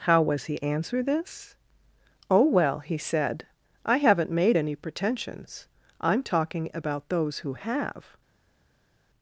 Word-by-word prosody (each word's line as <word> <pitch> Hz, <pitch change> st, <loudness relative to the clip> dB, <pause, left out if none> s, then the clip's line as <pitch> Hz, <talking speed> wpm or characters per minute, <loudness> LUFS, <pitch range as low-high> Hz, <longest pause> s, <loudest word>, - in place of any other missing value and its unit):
How 165 Hz, -1 st, +7 dB
was 145 Hz, -4 st, 0 dB
he 150 Hz, -, -5 dB
answer 160 Hz, +13 st, -1 dB
this? 305 Hz, +7 st, -4 dB, 0.7 s
"Oh, -, -, +7 dB
well," 170 Hz, -, +3 dB
he 155 Hz, +2 st, -5 dB
said, 155 Hz, -1 st, -2 dB, 0.4 s
"I 235 Hz, +2 st, +4 dB
haven't 205 Hz, -, +4 dB
made 175 Hz, +7 st, +4 dB
any 150 Hz, -2 st, +1 dB
pretensions; 200 Hz, -, -6 dB, 0.3 s
I'm 265 Hz, -, +2 dB
talking 165 Hz, -4 st, -1 dB
about 145 Hz, -3 st, -5 dB
those 160 Hz, -5 st, -1 dB
who 135 Hz, -3 st, -6 dB
have." 235 Hz, -, -5 dB
165 Hz, 130 wpm, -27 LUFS, 150-225 Hz, 0.7 s, How